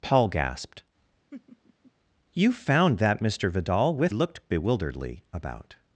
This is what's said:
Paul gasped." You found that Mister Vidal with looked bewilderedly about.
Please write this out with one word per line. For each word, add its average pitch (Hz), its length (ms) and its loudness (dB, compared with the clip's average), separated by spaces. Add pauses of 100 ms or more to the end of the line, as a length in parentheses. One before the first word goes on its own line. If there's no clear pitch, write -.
Paul 123 280 2
gasped." 69 520 -6 (1500)
You 214 180 2
found 151 460 2
that 104 220 2
Mister 107 300 0
Vidal 95 460 0
with 156 180 0
looked 147 380 -4
bewilderedly 76 880 -4
about. 71 420 -12 (200)